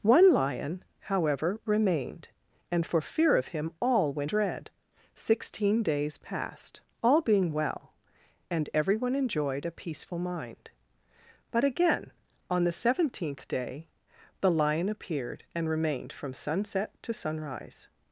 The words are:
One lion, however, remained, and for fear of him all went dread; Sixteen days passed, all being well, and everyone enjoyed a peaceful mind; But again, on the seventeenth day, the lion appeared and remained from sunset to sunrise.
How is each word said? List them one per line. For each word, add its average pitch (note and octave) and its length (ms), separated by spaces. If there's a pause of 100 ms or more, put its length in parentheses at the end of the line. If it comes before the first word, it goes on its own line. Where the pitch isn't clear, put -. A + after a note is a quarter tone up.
One D#4+ 320
lion, C#3+ 500 (160)
however, E3+ 640
remained, F#3+ 680 (420)
and E3+ 160
for D#3+ 140
fear D#4 340
of C3 140
him D#3+ 300
all A3+ 320
went D3 200
dread; G3 440 (420)
Sixteen A3 720
days D3 340
passed, - 640 (240)
all C#4 180
being G3 300
well, D3+ 420 (560)
and D#3+ 240
everyone A3 440
enjoyed D3 480
a E3 100
peaceful - 440
mind; F3 520 (800)
But A#3 140
again, C4+ 480 (360)
on F3+ 140
the F3 100
seventeenth A#3 760
day, C3 400 (500)
the F#3+ 120
lion D#3 380
appeared C#3+ 540 (100)
and E3 160
remained D#3 440
from C3+ 200
sunset F#3+ 600 (100)
to A#3 100
sunrise. D#3 760 (220)